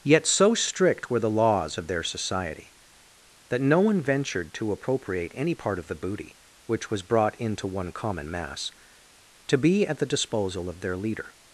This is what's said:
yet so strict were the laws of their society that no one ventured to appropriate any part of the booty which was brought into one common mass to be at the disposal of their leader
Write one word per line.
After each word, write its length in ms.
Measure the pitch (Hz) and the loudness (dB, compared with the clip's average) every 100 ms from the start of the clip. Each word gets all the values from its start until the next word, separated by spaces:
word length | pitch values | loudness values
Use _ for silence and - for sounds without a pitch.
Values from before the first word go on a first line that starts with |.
yet 220 | 139 156 | 6 4
so 300 | - - 196 | 6 4 6
strict 560 | 233 - - 185 - - | 4 -2 2 2 2 0
were 80 | 120 | 0
the 100 | 110 | 2
laws 480 | 107 113 98 80 - | 4 4 4 0 -6
of 100 | 85 | -4
their 160 | 87 | -4
society 720 | - - - 95 85 73 - - - - - - - - - | -4 -6 -4 -2 -4 -8 -16 -20 -20 -20 -20 -20 -20 -20 -6
that 120 | 123 | 0
no 180 | 139 160 | 4 4
one 220 | 214 202 | 4 2
ventured 520 | 143 139 139 95 78 | 2 0 0 -4 -6
to 160 | - 110 | -6 -4
appropriate 600 | 95 - 131 - 92 85 | -2 -2 -2 -2 -4 -4
any 180 | - 156 | -4 -4
part 260 | 160 - 95 | -2 -2 -4
of 100 | 82 | -6
the 80 | 87 | -6
booty 400 | 92 104 - - - - - | -6 -6 -10 -18 -20 -20 -4
which 240 | 113 - | -4 -2
was 120 | 104 | -6
brought 340 | 90 113 107 - | 2 2 2 0
into 280 | 117 104 98 | -4 -4 -4
one 240 | 95 90 | -4 -6
common 380 | - 110 90 73 | -4 -4 -4 -6
mass 420 | 87 76 - - - - - - - - - - | -6 -8 -8 -12 -12 -20 -20 -20 -20 -20 -20 -2
to 100 | 139 | 2
be 280 | 151 196 165 | 4 4 0
at 120 | 151 | -2
the 80 | 135 | -2
disposal 640 | 143 - 110 98 92 90 | -2 -2 -2 -2 -4 -8
of 100 | 87 | -6
their 160 | 98 92 | -4 -4
leader 380 | 107 98 - - _ | -4 -6 -10 -16 _